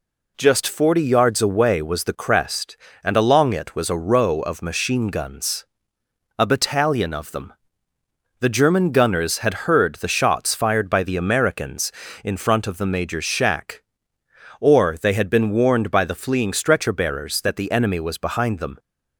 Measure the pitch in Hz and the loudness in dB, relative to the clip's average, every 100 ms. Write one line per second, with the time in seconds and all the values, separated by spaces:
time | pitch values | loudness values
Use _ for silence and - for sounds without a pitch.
0 | _ _ _ - 139 127 - - 156 170 | _ _ _ 0 2 2 -2 0 2 2
1 | 139 120 123 110 104 98 120 87 78 87 | 2 4 4 2 0 2 2 2 -2 -4
2 | - - - 107 69 - - - - - | -4 -6 0 0 0 -8 -10 -16 -20 -8
3 | 95 104 113 147 143 90 - - 82 85 | -2 2 4 4 4 0 -6 -6 -4 -4
4 | 85 123 104 78 - 87 85 85 - 127 | 0 2 2 0 -4 -6 -6 -4 -2 0
5 | 110 87 69 67 - - _ _ _ _ | 0 -4 -8 -8 -8 -8 _ _ _ _
6 | _ _ _ - 107 135 - 143 151 131 | _ _ _ -2 0 2 2 0 0 0
7 | 85 76 76 71 65 _ _ _ _ _ | -2 -4 -8 -12 -12 _ _ _ _ _
8 | _ _ _ _ 123 110 143 185 180 127 | _ _ _ _ -2 2 4 4 2 4
9 | 120 87 82 - 113 98 - 156 87 73 | 4 2 -2 -2 -2 -4 2 2 2 -2
10 | 90 - 123 67 - - 110 107 95 98 | -6 0 0 0 -2 -2 0 0 0 -2
11 | 95 90 90 123 113 - 69 65 - - | 0 -2 0 0 0 -2 -10 -8 -10 -10
12 | - - - 95 - 110 104 90 98 92 | -20 -10 -6 -4 0 0 -2 -4 -2 -2
13 | 85 82 - - 123 78 - - _ _ | -2 -4 -4 0 0 0 -8 -20 _ _
14 | _ _ _ _ - - 139 143 90 80 | _ _ _ _ -20 0 6 6 4 0
15 | 104 104 98 113 110 107 123 120 95 98 | -2 0 0 0 2 2 2 2 2 0
16 | 90 - - 131 104 - - 156 - 95 | 0 -4 -2 -2 -2 -2 2 2 2 -2
17 | 82 69 73 - 101 - 101 120 117 87 | -2 -4 -6 -4 -4 -4 -2 0 0 0
18 | 80 78 82 - 120 95 76 69 _ _ | -4 -6 -6 -2 -2 -4 -6 -10 _ _
19 | _ | _